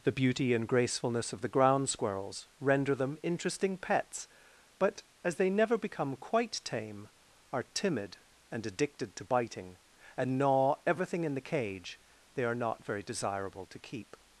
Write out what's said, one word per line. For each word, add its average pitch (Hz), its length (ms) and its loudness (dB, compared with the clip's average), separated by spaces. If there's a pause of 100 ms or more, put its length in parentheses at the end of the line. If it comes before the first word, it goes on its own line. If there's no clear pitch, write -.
The 143 80 4
beauty 127 440 2
and 113 120 0
gracefulness 120 640 2
of 101 100 -8
the 120 80 -4
ground 135 380 6
squirrels 98 600 -4 (120)
render 139 360 4
them 135 260 -2
interesting 175 560 -2
pets, - 500 -2 (520)
but 202 240 2 (200)
as 175 120 0
they 190 160 2
never 214 260 4
become 147 380 -4
quite - 480 -2
tame, 107 440 -8 (460)
are 127 120 -2 (100)
timid 120 420 -2 (340)
and 107 140 -6
addicted 113 520 -4
to 104 80 -10
biting, 107 520 -2 (400)
and 131 220 0
gnaw 135 360 4 (120)
everything 175 360 0
in 147 120 -2
the 135 60 -2
cage 101 580 -4 (340)
they 135 100 -2
are 117 120 0
not 117 300 -4
very 104 180 -4
desirable 98 640 -4
to - 100 -16
keep. - 400 -12 (240)